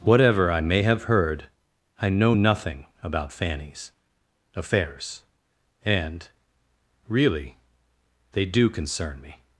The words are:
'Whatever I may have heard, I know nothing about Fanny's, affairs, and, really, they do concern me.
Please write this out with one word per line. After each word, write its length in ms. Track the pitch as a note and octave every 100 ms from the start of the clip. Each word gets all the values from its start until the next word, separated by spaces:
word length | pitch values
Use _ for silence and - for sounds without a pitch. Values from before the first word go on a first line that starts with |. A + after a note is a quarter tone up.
'Whatever 480 | G#2+ B2 B2+ G2+ F2
I 100 | E2
may 200 | D#2+ F#2+
have 220 | G#2+ A2+
heard, 420 | - A2 D#2+ D2 - _ _ _ _ _
I 100 | G2+
know 240 | F#2+ A2+
nothing 560 | A2 G#2+ G#2 - C#2 - _
about 300 | E2 D#2 C#2+
Fanny's, 640 | - F2 D2 D2 - - _ _ _ _ _ _
affairs, 680 | - F2 G#2 E2 - - - _ _ _ _ _ _ G#2+
and, 420 | G2 D#2+ E2 - _ _ _ _ _ _ _ -
really, 480 | A#2 C#3+ D#2 C#2 _ _ _ _ _ _ _ _
they 120 | G2+
do 240 | F#2+ A#2+ A#2
concern 540 | - D2+ - D#2 C#2+
me. 180 | C2+ - _